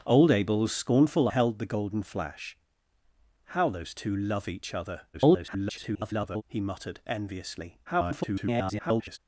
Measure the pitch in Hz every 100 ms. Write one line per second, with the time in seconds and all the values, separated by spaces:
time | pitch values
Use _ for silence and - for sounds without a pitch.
0 | - 123 165 104 98 107 110 - - 120
1 | 151 170 117 127 120 107 110 107 104 104
2 | 98 98 76 - - - _ _ _ _
3 | _ _ _ _ - 180 170 90 82 -
4 | 110 98 101 101 - 90 - 95 90 87
5 | - - 143 180 - 98 101 - - 104
6 | 104 107 101 101 - 113 98 95 - -
7 | - 110 101 95 87 - 85 _ - 175
8 | 90 - - 98 101 120 92 104 - 113
9 | - -